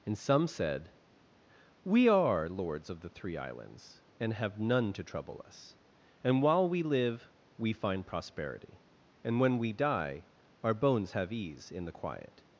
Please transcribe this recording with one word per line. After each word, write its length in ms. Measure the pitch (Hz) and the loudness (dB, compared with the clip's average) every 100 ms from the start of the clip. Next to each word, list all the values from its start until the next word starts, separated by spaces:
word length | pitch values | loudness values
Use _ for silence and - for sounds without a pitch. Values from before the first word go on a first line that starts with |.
And 140 | - 107 | -4 -4
some 300 | - 143 165 | 2 2 2
said: 480 | - 80 69 85 - _ - _ _ _ - - _ | -2 -2 -2 -8 -20 _ -20 _ _ _ -20 -20 _
"We 260 | 185 226 247 | 2 4 6
are 400 | 196 156 92 80 | 6 4 2 0
lords 400 | 95 87 76 - | -2 -4 -4 -6
of 120 | 85 | -10
the 80 | 82 | -12
Three 280 | - 98 80 | -8 -6 -6
Islands 640 | 67 60 52 55 - - - _ | -6 -10 -14 -18 -20 -20 -20 _
and 140 | 113 | -4
have 260 | 104 107 104 | -2 -4 -2
none 340 | 110 127 110 | 2 2 2
to 100 | 98 | -4
trouble 380 | 87 87 69 - | -8 -8 -8 -14
us, 320 | - - - - _ _ - _ | -16 -20 -20 -20 _ _ -20 _
and 180 | 131 131 | 2 4
while 260 | 147 175 180 | 4 4 4
we 140 | 175 | 0
live 500 | 156 135 120 117 - _ _ - | 2 2 2 -2 -12 _ _ -2
we 160 | 113 | -2
find 340 | 107 104 95 92 | 0 0 -2 -2
prosperity, 760 | 85 - - 73 55 - - - _ _ _ | -6 -6 -8 -8 -8 -14 -20 -20 _ _ _
and 160 | 120 117 | -2 4
when 200 | 131 123 | 4 4
we 140 | 113 | -2
die 520 | 107 143 117 73 71 - _ - _ | 0 0 0 -2 -6 -14 _ -20 _
our 100 | 113 | -2
bones 400 | 110 139 120 92 | 2 4 4 0
have 220 | 107 90 | -2 -2
ease 400 | 117 90 67 - | -4 -8 -10 -12
in 120 | 87 | -8
the 80 | 85 | -8
quiet. 540 | - 80 50 - - - | -8 -8 -8 -14 -20 -20